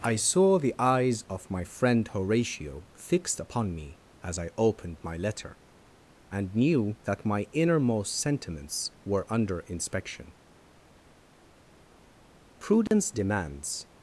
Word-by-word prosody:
I 115 -1 +2
saw 185 - +6
the 130 -9 0
eyes 125 -2 +3
of 95 0 -9
my 90 -2 -3
friend 115 +3 +2
Horatio 95 -9 -2
fixed 175 +1 0
upon 105 -8 -3
me 75 -3 -13 0.2
as 90 0 -5
I 85 -1 -6
opened 105 -7 0
my 85 0 -8
letter, 105 +5 -6 0.7
and 100 0 -5
knew 120 -4 +3
that 100 +2 -4
my 105 -1 0
innermost 140 - +2
sentiments 90 - -2
were 100 -1 -1
under 110 -6 0
inspection. 85 -2 -7 2.3
Prudence 215 -1 +4
demands 95 -9 -3
105 Hz, 115 wpm, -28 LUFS, 90-125 Hz, 2.3 s, saw